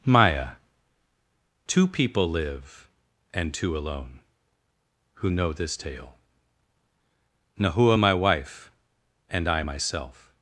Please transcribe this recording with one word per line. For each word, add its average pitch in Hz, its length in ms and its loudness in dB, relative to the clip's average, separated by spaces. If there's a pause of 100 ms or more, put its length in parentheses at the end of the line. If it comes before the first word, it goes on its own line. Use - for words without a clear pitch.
"Maya, 92 500 4 (1120)
two 185 200 4
people 120 400 0
live, 73 640 -6 (460)
and 82 180 -4
two 82 240 -4
alone, 71 440 -10 (960)
who 98 140 -4
know 90 240 -2
this 80 240 -8
tale - 400 -14 (1400)
Nahua 110 400 4
my 101 160 4
wife, 90 580 -2 (560)
and 87 180 -2
I 80 160 0
myself. 71 800 -10